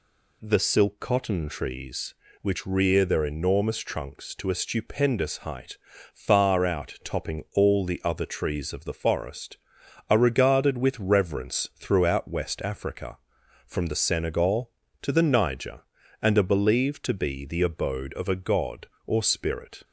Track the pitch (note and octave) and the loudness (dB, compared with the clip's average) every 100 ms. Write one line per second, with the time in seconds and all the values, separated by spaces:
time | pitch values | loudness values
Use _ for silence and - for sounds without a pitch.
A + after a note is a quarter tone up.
0 | _ _ _ _ A2 G2+ - A2+ G2+ _ | _ _ _ _ 0 0 2 4 4 _
1 | - B2+ - F#2 D2+ - C2+ C2 C2+ - | -2 -2 0 -2 -2 -4 -6 -6 -10 -10
2 | - _ _ _ G2 F#2 F#2+ F#2+ F#2+ F#2+ | -14 _ _ _ -4 -4 0 2 6 4
3 | F#2 E2+ D2 D#2 F2+ G2 G#2+ A2 - - | 4 2 0 0 2 2 2 -4 -6 -8
4 | C#2 C2+ - - F#2+ F#2 - A2+ - - | -8 -12 -16 -6 -4 -2 -2 -6 -6 -2
5 | C#3 A2 D#2 - - C2 - - _ - | 0 0 -4 -6 -10 -10 -14 -20 _ -20
6 | - _ - G2+ G2 F#2 F2+ D#2+ C2+ - | -20 _ 2 4 4 4 2 0 -6 -14
7 | - F#2+ - D#2+ - - G2+ G2+ F2+ F2+ | -6 -6 -4 -8 -2 4 4 4 0 -2
8 | E2+ E2+ D#2+ - E2 D2 C2+ - D#2+ - | -2 -2 -6 -4 -2 -2 -6 -8 -10 -2
9 | A#2 F2 A#1 - - - _ _ - - | 0 0 -4 -12 -16 -18 _ _ -20 -20
10 | _ A2 A#2+ A#2 C3 C3+ C#3+ B2+ C3 A#2+ | _ 4 4 4 4 4 2 2 -2 -2
11 | F#2+ G2+ F2 C#2+ B1+ - - _ - G2 | 2 2 2 -4 -6 -8 -8 _ 0 2
12 | F2 G2 - D#2+ - - G2+ G#2 - - | 4 2 -2 -6 -6 -6 -6 -6 -8 -8
13 | A#1+ A1 _ _ _ _ _ - E2+ D#2 | -12 -12 _ _ _ _ _ -2 -2 -2
14 | - E2 E2 E2 F2 A2 B2 _ _ _ | 0 0 0 2 2 0 -4 _ _ _
15 | - D3 E3 B2 D#2+ C2+ - - _ _ | -2 2 4 2 2 -4 -10 -14 _ _
16 | _ _ A2 G#2 F#2+ G2+ G2+ A#2+ C3+ D3 | _ _ 2 2 4 2 4 2 0 -4
17 | - G2+ D2 C2+ C#2 E2+ F2 D#2 D2+ C2 | -6 -2 -2 -4 -4 0 0 0 -2 -2
18 | C#2 - F#2 F#2 - G2 C2+ A#1+ - _ | -6 -6 -4 -4 0 -2 -2 -8 -18 _
19 | - A2 - - D#2+ B1+ - - - | -4 -2 0 -2 -2 -4 -8 -20 -20